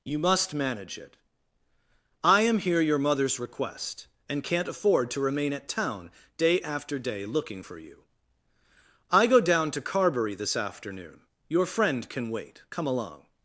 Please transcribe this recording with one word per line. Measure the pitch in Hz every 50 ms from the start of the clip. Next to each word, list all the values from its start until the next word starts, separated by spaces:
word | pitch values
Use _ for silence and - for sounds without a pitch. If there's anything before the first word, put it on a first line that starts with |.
| _
"You | 131 147 151
must | 160 180 185 180 - - 156
manage | 147 139 131 123 104 95 90 -
it. | - 71 - _ _ _ _ _ _ _ _ _ _ _ _ _ _ _ _ _ _ _ _ _ _ -
I | 165 190 208
am | 220 233 226 202
here | - 185 170 165
your | 160 151 151 143
mother's | 139 147 147 135 135 131 - -
request, | 120 117 - - 131 92 - - - - - - - _ _ _ _ -
and | 143 143 131
can't | - 175 175 175
afford | 175 160 - - 208 185 139 123 120
to | - 143
remain | 139 135 139 147 147 143 143
at | 139 -
town | - - 226 202 143 110 95 85 87 _ - - _ _
day | - 165 165 175 180
after | 175 156 147 147 - - 143 135
day | 120 131 107 101 101
looking | 104 123 156 147 - 104 95
for | 90 - 92 82
you. | 80 78 - - _ _ _ _ _ _ _ _ _ _ _ _ _ _ _ _ _ _ _ _ _ _
I | - 185 226
go | 240 262 247
down | 185 175 175 165 156 151
to | 135 143
Carbury | 127 - - 196 190 180 143 123 110 104 101
this | 92 104 - -
afternoon. | 120 104 98 - - - 104 95 95 87 78 71 - _ _ _ _ _
Your | _ 156 175 185
friend | 175 - 226 220 180 139 120 110 -
can | - 135 120 113
wait. | 113 107 78 - _ - - _
Come | - - 165
along." | 139 131 123 110 87 73 69 _ _ _ _